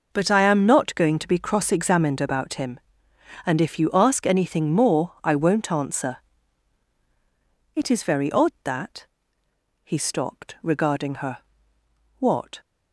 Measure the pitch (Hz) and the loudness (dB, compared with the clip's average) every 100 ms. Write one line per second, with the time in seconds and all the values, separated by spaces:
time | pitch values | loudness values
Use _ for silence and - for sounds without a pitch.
0 | _ 202 185 202 196 208 202 277 - - | _ -4 2 4 4 4 6 4 4 0
1 | 160 160 - 180 - 214 - 185 - 175 | 0 2 0 0 0 -2 0 -2 2 2
2 | 151 139 139 135 131 - 131 123 _ _ | 2 -2 -2 -4 -6 -8 -8 -10 _ _
3 | _ _ - - - 156 160 - 160 185 | _ _ -20 -10 -2 0 0 0 0 4
4 | 233 262 - 190 180 165 156 170 247 156 | 2 2 0 0 0 -2 0 2 4 2
5 | 175 _ 160 147 165 214 - 160 139 - | -2 _ -2 2 2 0 -2 -4 -4 -6
6 | 131 123 _ _ _ _ _ _ _ _ | -6 -8 _ _ _ _ _ _ _ _
7 | _ _ _ _ _ _ _ - - 240 | _ _ _ _ _ _ _ -6 -2 -2
8 | - 143 143 - 320 _ - 131 165 - | 0 -2 0 0 0 _ -8 -8 -10 -16
9 | _ _ _ _ _ _ _ _ _ 156 | _ _ _ _ _ _ _ _ _ -6
10 | - - 131 _ - - 165 147 156 143 | -4 -6 -8 _ -20 -10 -4 0 0 -2
11 | 143 139 165 120 _ _ _ _ _ _ | -4 -6 -8 -10 _ _ _ _ _ _
12 | _ _ 254 147 - - _ _ _ | _ _ 0 0 -4 -18 _ _ _